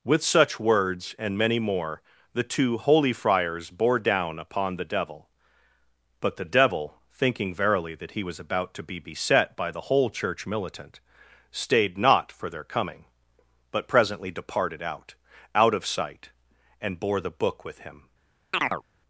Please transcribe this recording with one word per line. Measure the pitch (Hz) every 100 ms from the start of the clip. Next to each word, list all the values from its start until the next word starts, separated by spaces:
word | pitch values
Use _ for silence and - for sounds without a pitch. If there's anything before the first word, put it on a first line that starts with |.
With | 117 160
such | - 170 143 -
words | 110 107 95 90 - -
and | 107 98
many | 113 117
more | 110 92 80 78 _ _ _
the | 117
two | 120 - 127 113
holy | 143 156 139
friars | 113 110 95 85 85 85
bore | 87 117 123
down | 107 98 85 80
upon | 76 101 95 90
the | 82
devil; | 101 85 76 _ _ _ _ _ _ _ _ _ _
but | 104 -
the | 85
devil | 123 131 85 76 _ _
thinking | _ 131 120 98
verily | 87 101 101 82
that | 80 80 110
he |
was | 90 82
about | 78 92 92
to | -
be | 82 90
beset | 80 78 - 135 98 -
by | 85
the | 82 -
whole | 139 120
church | - 98 85 92
militant | 107 87 - 71 - _ _ - - _
stayed | - - 120 101 90
not | 120 101 -
for | - 87
their | 80
coming, | 73 120 95 73 _ _ _ _ _ _ _
but | 104 -
presently | 131 101 101 95
departed | 87 - 107 90 78
out | 82 78 - - _ - -
out | 104 113
of | 101
sight | - - 78 73 - _ _ _ _ _
and | 107 85
bore | 101 98
the | 85 -
book | 104 -
with | 82 -
him. | 80 73 _ _ _ _ _ 180 139 82 _ _